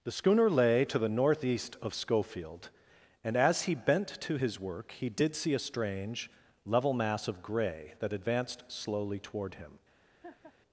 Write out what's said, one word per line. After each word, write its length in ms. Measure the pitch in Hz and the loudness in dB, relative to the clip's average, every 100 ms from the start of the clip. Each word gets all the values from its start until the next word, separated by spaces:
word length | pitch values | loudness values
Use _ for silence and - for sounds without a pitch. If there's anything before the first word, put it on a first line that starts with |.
The 80 | - | -8
schooner 380 | - 190 220 226 | 0 4 6 6
lay 340 | 151 120 117 | 6 6 6
to 120 | 143 123 | 4 2
the 120 | 110 | 2
northeast 680 | 113 139 151 127 120 - - | 4 4 2 0 -2 -4 -8
of 140 | 110 | -8
Schofield, 760 | - - 113 101 92 80 85 - _ _ - _ _ | -8 0 0 0 -8 -10 -14 -18 _ _ -20 _ _
and 140 | 110 120 | -2 2
as 260 | 143 170 | 4 2
he 120 | - | -2
bent 320 | 147 - 160 202 - | 0 2 2 0 -8
to 160 | - | -4
his 220 | 147 127 92 | -2 -2 -2
work 360 | 95 87 - | -6 -8 -10
he 180 | - 127 | -8 -6
did 260 | 110 156 | 0 0
see 200 | 151 165 | 0 -2
a 40 | 135 | -2
strange, 680 | - 120 107 98 101 120 - - _ _ | -2 -4 -2 -2 -6 -8 -10 -16 _ _
level 280 | 98 117 139 | 2 2 4
mass 340 | 123 110 107 - | 0 0 0 -2
of 140 | 90 | -6
gray 540 | 95 113 104 78 76 - | -4 0 0 -2 -14 -6
that 140 | 107 | -4
advanced 500 | 104 104 120 123 - - | -2 0 -2 -2 -10 -14
slowly 520 | - - 104 104 101 | -10 -4 -4 -2 -6
toward 360 | - 107 98 | -6 -6 -6
him. 240 | - 78 73 _ _ _ _ 349 - 311 _ _ | -8 -16 -18 _ _ _ _ -20 -20 -20 _ _